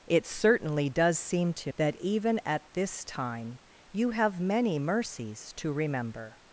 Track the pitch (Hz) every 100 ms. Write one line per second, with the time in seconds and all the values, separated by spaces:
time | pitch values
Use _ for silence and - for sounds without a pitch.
0 | - 170 - - 214 233 156 147 143 131
1 | 170 165 - 175 175 165 143 - 151 -
2 | 180 214 226 220 - 151 - 180 190 -
3 | - - 123 117 117 127 - - - 190
4 | 240 226 214 180 180 214 240 151 147 214
5 | 233 - 113 107 - - 160 143 156 135
6 | 120 113 110 - -